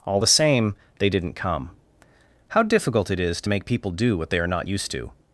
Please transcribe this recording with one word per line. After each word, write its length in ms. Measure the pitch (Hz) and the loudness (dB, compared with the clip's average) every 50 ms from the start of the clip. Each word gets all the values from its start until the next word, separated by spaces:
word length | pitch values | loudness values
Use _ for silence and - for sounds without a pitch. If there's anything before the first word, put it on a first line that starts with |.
| _ | _
All 160 | - 98 101 | 0 0 2
the 80 | 110 | 4
same, 480 | 113 - - 156 151 139 123 110 104 101 _ _ _ _ | 4 4 4 4 4 4 4 2 0 -2 _ _ _ _
they 120 | _ 101 101 | _ 2 2
didn't 260 | 92 95 85 80 - | 2 2 -2 -2 -8
come. 340 | - - 95 82 71 65 85 - _ _ _ _ _ - _ _ _ _ _ _ _ _ _ | -6 -4 -4 -4 -4 -6 -10 -16 _ _ _ _ _ -20 _ _ _ _ _ _ _ _ _
How 120 | - 220 | 0 0
difficult 480 | 226 214 226 202 - 147 113 110 92 - | 2 2 2 0 0 2 0 0 0 0
it 100 | 98 90 | -2 0
is 220 | 90 85 85 - | 0 -2 -2 -2
to 80 | - | -2
make 180 | 104 101 101 - | -2 -2 -2 -2
people 260 | - 120 113 - 101 | -2 -4 -2 -2 -4
do 260 | 87 85 117 123 107 | -2 0 0 0 2
what 120 | 85 80 - | 0 -2 -2
they 100 | 92 87 | 0 0
are 80 | 85 | 0
not 220 | 87 90 85 - | 0 -2 -4 -4
used 240 | - 98 98 - - | -4 -4 -4 -4 -6
to! 200 | - 65 58 - - _ _ _ | -6 -8 -8 -10 -14 _ _ _